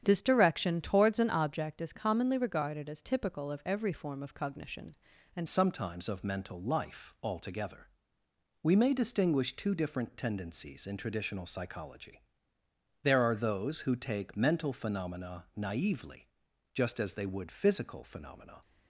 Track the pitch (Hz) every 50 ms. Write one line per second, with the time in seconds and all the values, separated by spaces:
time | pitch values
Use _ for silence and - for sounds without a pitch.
0 | - - 202 - - 254 262 247 196 170 - - - 180 170 170 - - - 196
1 | 208 226 214 - 233 233 - 165 156 147 - - 156 156 - - 165 160 - -
2 | - 214 220 226 247 254 262 254 247 196 - 156 147 147 151 151 143 147 151 -
3 | - - 254 254 - 185 - - 143 143 147 143 - - 196 208 226 202 151 -
4 | - 147 139 139 143 139 - - 147 143 - - - - - - - - - _
5 | _ _ _ - _ _ _ 180 170 156 - - 190 190 - - 107 87 85 87
6 | - - 101 92 - 101 98 98 95 - 92 87 90 113 151 156 101 - - -
7 | - - _ _ - 110 92 85 - 101 90 107 104 92 - - - _ _ _
8 | _ _ _ _ _ _ _ _ _ _ _ _ - 156 185 208 233 269 277 262
9 | 240 - - - 185 175 151 135 127 - - - - 202 196 160 156 - - 131
10 | 117 - - - - 117 104 95 90 85 87 - - 73 - - - 98 101 98
11 | - 113 101 110 98 - 107 95 90 - - 92 90 - - 90 80 71 64 -
12 | - - - - _ _ _ _ _ _ _ _ _ _ _ _ _ _ _ _
13 | - 143 135 131 120 117 113 104 117 110 104 95 101 135 160 - - 131 123 123
14 | - - 110 101 98 - - 104 113 147 170 160 - 143 123 - - 110 101 98
15 | 92 90 90 90 90 90 90 87 87 _ _ 104 101 98 101 127 175 214 185 123
16 | - 71 67 - - _ _ _ _ _ _ _ _ _ _ - 123 117 - -
17 | 110 95 - 107 101 98 92 98 92 - - - - 202 196 - - - - -
18 | - - - - - - - - 80 80 90 - _ _ _ _ _